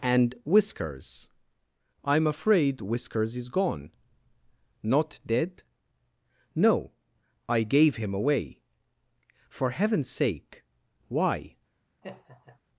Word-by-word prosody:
"And 125 -1 +3
Whiskers?" 145 - 0 0.7
"I'm 145 +3 +3
afraid 150 -3 +2
Whiskers 110 +1 -2
is 125 0 -6
gone." 85 - -2 0.9
"Not 145 +8 0
dead?" 160 +11 -1 0.9
"No. - - +3 0.5
I 115 -1 +2
gave 140 +6 +4
him 105 -3 -4
away." 115 - -1 0.9
"For 130 -2 -2
Heaven's 190 - 0
sake! 110 - -2 0.5
Why?" - - -1
125 Hz, 85 wpm, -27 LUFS, 110-155 Hz, 0.9 s, gave